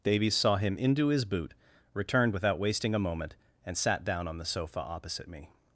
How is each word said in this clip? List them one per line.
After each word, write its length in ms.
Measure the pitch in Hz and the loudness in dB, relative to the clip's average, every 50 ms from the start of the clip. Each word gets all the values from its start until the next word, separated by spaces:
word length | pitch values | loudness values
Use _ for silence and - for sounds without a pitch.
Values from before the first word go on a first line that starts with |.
| _ | _
Davies 320 | 101 104 104 107 110 - | 4 4 4 4 2 2
saw 200 | - - 110 101 | 2 4 4 2
him 220 | 95 107 101 95 | 4 2 0 0
into 300 | 78 127 131 139 147 147 | 2 2 2 4 4 4
his 180 | 147 147 139 120 | 2 2 2 0
boot, 280 | 98 101 87 - - - _ _ _ _ - _ _ _ | 0 -2 -2 -2 -6 -10 _ _ _ _ -20 _ _ _
returned 400 | 101 98 - - 127 120 117 95 | -6 -4 2 2 4 4 4 2
without 260 | 92 98 104 95 80 | 2 2 0 2 2
wasting 360 | 101 107 104 - - 110 107 | 0 0 0 0 0 0 0
a 40 | 107 | 2
moment, 360 | 98 87 85 82 80 80 - _ _ _ _ _ _ | 0 0 -2 -4 -6 -8 -10 _ _ _ _ _ _
and 140 | 95 87 | -8 -6
sat 260 | - - 117 101 - - | -2 0 0 0 0 0
down 240 | 101 95 - 87 | -2 -2 -2 -4
on 100 | 82 80 | -6 -6
the 80 | 82 82 | -6 -6
sofa 340 | - - 95 82 80 - 90 | -4 -4 -4 -6 -4 -6 -8
opposite 480 | - 73 85 87 - 85 - - - | -6 -6 -8 -10 -8 -10 -10 -10 -10
me. 220 | 76 85 73 76 - _ _ _ _ _ | -12 -14 -16 -16 -18 _ _ _ _ _